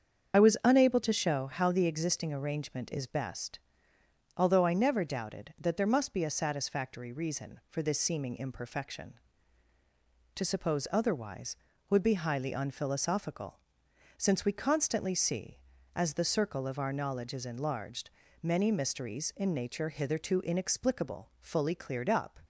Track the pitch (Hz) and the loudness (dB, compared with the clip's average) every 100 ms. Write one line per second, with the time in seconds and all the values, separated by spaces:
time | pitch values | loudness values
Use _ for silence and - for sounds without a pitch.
0 | _ _ _ 196 214 208 240 262 262 247 | _ _ _ 8 8 8 6 8 8 4
1 | 226 214 175 143 135 156 180 180 175 156 | 0 0 2 0 -2 0 2 4 2 2
2 | 170 - 160 143 143 147 143 131 117 143 | -2 0 -2 -4 -2 -4 -4 -8 -6 -6
3 | 127 147 107 80 - - _ _ _ _ | -4 -4 -4 -8 -10 -12 _ _ _ _
4 | _ _ _ - 180 185 175 175 254 240 | _ _ _ 0 4 6 4 4 2 2
5 | 160 131 110 107 107 - 175 165 202 240 | -2 -4 -6 -12 -16 -4 -2 0 2 2
6 | - 196 156 - 156 143 - 143 131 - | 0 -4 -2 -2 -2 -2 -4 -4 -6 -10
7 | 120 123 165 143 101 - _ - 151 147 | -10 -6 -6 -6 -10 -16 _ -4 0 0
8 | - 160 131 - 135 - 120 143 - - | 0 -2 -4 -4 -8 -8 -6 -6 -8 -12
9 | 156 - _ _ _ _ _ _ _ _ | -14 -18 _ _ _ _ _ _ _ _
10 | _ _ _ - 190 190 165 147 - 208 | _ _ _ -4 -2 0 0 0 0 0
11 | 233 147 107 110 117 - _ _ _ 202 | 0 -2 -6 -10 -10 -12 _ _ _ 4
12 | 208 196 160 143 131 - 139 - 139 139 | 4 2 0 -2 -2 -2 -4 -4 -2 0
13 | - 202 - - 98 _ _ _ _ _ | 0 0 -2 -8 -12 _ _ _ _ _
14 | _ _ - 190 202 202 - 311 - 208 | _ _ 2 2 0 -2 0 2 2 0
15 | 190 180 - 113 - - - - _ - | -2 0 0 -2 -8 -20 -20 -20 _ -2
16 | 170 160 170 - 208 139 131 135 135 139 | 0 0 0 2 0 -2 -4 -4 -2 -2
17 | 143 127 120 135 123 117 151 123 90 127 | -2 -4 -6 -8 -8 -4 -4 -4 -6 -12
18 | - _ _ _ 165 175 208 196 135 - | -14 _ _ _ 0 2 2 2 -2 -4
19 | 123 110 160 - 196 147 120 - 156 - | -6 -4 -6 -2 -2 0 -4 -4 -6 -2
20 | 135 156 - 185 - 175 - - 254 - | -2 -2 0 0 0 -2 0 0 0 -2
21 | 151 101 - _ - 160 143 175 - 127 | -6 -6 -12 _ -2 0 0 -4 -6 -4
22 | 131 214 - - | 0 0 0 -14